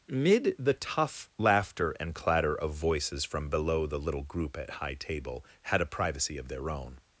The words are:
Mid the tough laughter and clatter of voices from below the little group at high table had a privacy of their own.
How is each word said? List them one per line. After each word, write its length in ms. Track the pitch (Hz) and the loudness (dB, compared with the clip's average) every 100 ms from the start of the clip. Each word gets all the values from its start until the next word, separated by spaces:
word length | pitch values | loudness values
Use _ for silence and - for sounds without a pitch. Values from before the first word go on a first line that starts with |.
| - | -2
Mid 480 | 131 151 226 277 - | 2 6 6 4 2
the 160 | 131 | 0
tough 560 | 139 - - 151 - - - | 0 -2 0 0 -2 -14 2
laughter 540 | 107 101 104 - 82 - | 6 6 4 -2 -2 0
and 160 | 82 | -6
clatter 400 | 80 - 82 78 | -2 2 4 4
of 180 | 76 78 | 0 -2
voices 520 | 76 82 78 - 73 | 0 0 2 -2 -4
from 240 | - 78 76 | -4 -4 0
below 360 | 78 80 80 | 0 2 0
the 140 | 78 73 | 0 -2
little 240 | 73 71 | -2 -4
group 340 | 71 87 76 - | -4 -4 -4 -4
at 240 | 67 - | -10 -8
high 140 | 73 | -8
table 500 | 67 - 78 65 62 - - | -8 -6 -6 -6 -10 -12 -14
had 180 | - 98 | -2 0
a 40 | |
privacy 520 | 82 - 90 69 - 69 | 0 0 -2 0 -4 -6
of 100 | 65 | -8
their 220 | 65 78 | -6 -4
own. 320 | 73 62 64 _ _ | -6 -8 -14 _ _